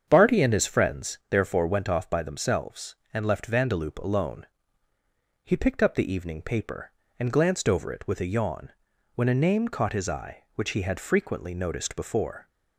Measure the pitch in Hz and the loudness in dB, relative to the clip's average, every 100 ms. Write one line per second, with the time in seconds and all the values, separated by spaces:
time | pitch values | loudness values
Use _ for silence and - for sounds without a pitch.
0 | _ 156 220 226 131 104 - - 92 71 | _ 8 8 6 4 2 2 2 0 -2
1 | - - _ 101 95 92 85 101 95 85 | -10 -14 _ 2 2 0 2 0 0 -2
2 | - 85 78 73 - 95 58 - - - | 0 -4 -4 -6 -2 -2 -4 -14 -16 -16
3 | _ 110 107 101 - 117 131 90 78 - | _ -4 0 -2 0 0 2 0 -2 -4
4 | 95 101 78 53 - _ _ _ _ _ | -2 0 0 -6 -18 _ _ _ _ _
5 | _ _ _ _ - 180 262 - 208 - | _ _ _ _ -4 0 0 2 2 2
6 | 101 95 85 78 - 117 - - - _ | -2 -2 -6 -8 -4 -4 -4 -12 -12 _
7 | _ _ 123 135 175 185 - 87 - 60 | _ _ 0 2 2 2 2 2 -2 -8
8 | - 98 90 110 101 - - _ _ _ | -4 -2 -2 0 -2 -4 -12 _ _ _
9 | _ - 123 123 170 208 233 - 110 104 | _ -2 2 4 2 2 -2 -2 -2 -2
10 | 90 71 52 - _ - 107 107 95 90 | -4 -6 -8 -16 _ -6 -4 -2 -2 -4
11 | - 196 - - 87 87 90 73 - - | 0 0 0 -8 -6 -4 -4 -4 -6 -8
12 | - 113 80 - _ _ _ | -4 -4 -4 -8 _ _ _